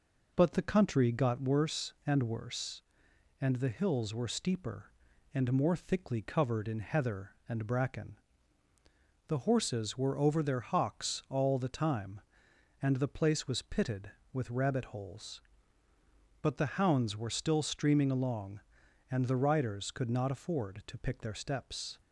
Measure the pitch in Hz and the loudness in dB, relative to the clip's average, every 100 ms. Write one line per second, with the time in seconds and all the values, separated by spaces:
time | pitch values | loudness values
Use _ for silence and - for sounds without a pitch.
0 | _ _ _ - 175 - - 208 202 139 | _ _ _ 4 4 4 2 4 4 4
1 | 120 120 127 123 131 143 156 - - _ | 4 4 2 2 2 2 2 -2 -8 _
2 | - 143 113 113 120 - - - _ _ | 0 0 0 -4 -6 -8 -8 -12 _ _
3 | _ _ _ _ 135 127 131 107 196 131 | _ _ _ _ 0 0 0 0 0 0
4 | 107 113 120 - - 185 120 101 - _ | -2 -4 -4 -2 -2 -2 -4 -8 -14 _
5 | _ _ _ 139 123 131 147 180 - 185 | _ _ _ 0 2 4 4 0 0 -2
6 | - 117 - - 131 113 107 110 101 156 | 0 -4 0 0 2 0 -2 -6 -2 0
7 | 123 98 98 _ - 117 107 123 131 - | 0 -4 -10 _ -6 -6 0 0 0 -4
8 | 98 104 _ _ _ _ _ _ _ _ | -12 -16 _ _ _ _ _ _ _ _
9 | _ _ - 151 196 233 - 120 107 - | _ _ -6 -2 2 2 2 -2 -4 -2
10 | 135 139 147 156 143 127 - 180 113 - | -2 4 4 4 0 -2 0 0 0 -4
11 | - - _ 135 135 135 127 - 160 120 | -6 -6 _ 0 2 2 -2 -2 0 0
12 | 95 104 _ _ _ _ _ _ 139 131 | -4 -12 _ _ _ _ _ _ 0 2
13 | 139 - 156 156 - 123 - - 202 98 | 0 2 2 2 -2 -6 -4 -2 -2 -4
14 | 101 - _ 131 120 120 135 131 - 107 | -8 -20 _ -6 -4 0 0 0 -6 -10
15 | 95 101 - - _ _ _ _ _ _ | -10 -12 -14 -16 _ _ _ _ _ _
16 | _ _ _ _ 151 - 139 - 196 139 | _ _ _ _ -4 0 -4 2 4 4
17 | 113 104 113 - - 156 143 - 147 147 | 2 -2 -4 -2 2 2 0 0 4 4
18 | 139 131 127 113 98 104 _ - - _ | 4 2 0 -2 -6 -12 _ -20 -20 _
19 | _ 127 123 127 143 156 120 101 - - | _ -2 2 2 4 4 2 -4 -8 -4
20 | 120 123 131 135 - 160 98 101 - - | -2 0 0 -2 -2 -2 -4 -8 -12 -6
21 | - - 113 107 - 135 - - - - | -6 -4 -8 -8 -6 -6 -6 -10 -10 -12
22 | _ | _